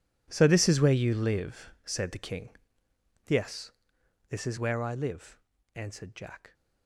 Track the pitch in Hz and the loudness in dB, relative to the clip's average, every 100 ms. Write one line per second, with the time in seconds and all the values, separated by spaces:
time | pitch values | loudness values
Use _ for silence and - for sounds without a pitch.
0 | _ _ _ - 151 175 - 143 143 131 | _ _ _ 4 6 8 6 4 4 4
1 | 120 110 113 101 90 - - _ - - | 2 2 0 0 -4 -12 -20 _ -10 -6
2 | 90 101 - 87 - _ _ _ _ _ | -6 -6 -10 -10 -12 _ _ _ _ _
3 | _ _ - 139 - - - _ _ _ | _ _ 0 0 0 -14 -16 _ _ _
4 | _ _ _ 113 127 117 117 117 120 120 | _ _ _ -8 -6 -4 -2 -2 -4 -4
5 | 139 82 - - _ _ _ 113 104 - | -6 -6 -16 -20 _ _ _ -12 -10 -10
6 | 95 - 101 - - _ _ _ | -16 -14 -16 -16 -20 _ _ _